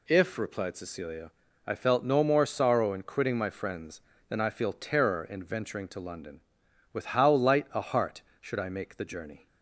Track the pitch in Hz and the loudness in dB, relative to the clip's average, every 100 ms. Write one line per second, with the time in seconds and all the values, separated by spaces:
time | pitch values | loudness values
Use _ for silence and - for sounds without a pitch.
0 | - 170 180 - 104 - 92 - 92 - | 6 4 4 -2 -6 -4 -4 -6 -12 -8
1 | 85 80 82 _ _ _ - 104 127 123 | -8 -8 -12 _ _ _ -8 -2 2 2
2 | 123 143 151 151 143 - 131 120 110 95 | 2 2 4 4 2 2 4 4 2 -2
3 | - - 131 120 104 - 101 87 80 - | -4 -2 0 0 -2 -4 -6 -6 -10 -16
4 | _ _ _ 110 110 - 110 - - 151 | _ _ _ -2 -2 -2 -4 -4 -2 2
5 | 123 87 - 98 85 113 107 104 95 101 | 2 0 -6 -10 -6 -6 -6 -8 -8 -10
6 | 90 85 71 71 _ _ _ _ _ 113 | -10 -10 -14 -18 _ _ _ _ _ -10
7 | - 120 143 143 123 139 - 110 - 123 | -2 4 6 6 4 2 0 -6 0 0
8 | 90 - _ _ - 104 92 95 92 - | 0 -6 _ _ -8 -6 -4 -6 -8 -8
9 | 98 90 78 73 _ _ | -8 -8 -12 -18 _ _